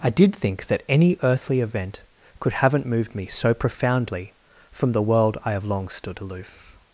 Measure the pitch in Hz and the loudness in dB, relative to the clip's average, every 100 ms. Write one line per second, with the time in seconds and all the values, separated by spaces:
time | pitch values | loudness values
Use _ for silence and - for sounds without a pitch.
0 | 131 117 196 - 101 95 - - - 139 | 0 4 4 4 -4 -4 -4 -4 2 4
1 | 175 175 127 127 - 131 113 110 92 - | 4 4 0 0 0 -2 -2 -4 -8 -12
2 | - _ _ _ 123 - 135 143 123 117 | -20 _ _ _ -4 2 2 2 0 -2
3 | 110 104 92 - 117 117 123 - 123 127 | -2 -6 -8 -2 0 0 -2 -2 0 0
4 | 117 90 95 _ _ _ _ - 131 110 | -2 -6 -10 _ _ _ _ -2 0 2
5 | 107 113 110 104 117 101 104 98 95 - | 2 4 4 0 -6 -4 -4 -4 -6 -10
6 | - 90 98 92 95 - - - _ | -12 -12 -12 -12 -16 -20 -20 -20 _